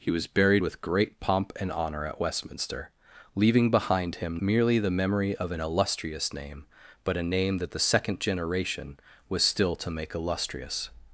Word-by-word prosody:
He - - -1
was 85 -1 -1
buried 100 0 +5
with 90 - -4
great 95 +5 0
pomp 95 0 0
and 95 -2 -4
honor 75 -2 -3
at - - -9
Westminster, - - -4 0.4
leaving 115 +4 +5
behind 95 -6 +1
him 85 -1 -5
merely 115 +4 +4
the 105 -4 +1
memory 100 +2 0
of 90 0 -5
an 80 -2 -4
illustrious 80 -1 -1
name, 70 0 -11 0.4
but 95 -1 0
a 85 - -2
name 95 +1 0
that 90 - -5
the - - -7
second - - +3
generation 90 -6 -3 0.3
was - - -1
still - - +4
to - - -7
make 80 -1 -7
illustrious. 85 0 -4
90 Hz, 170 wpm, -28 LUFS, 80-100 Hz, 0.4 s, buried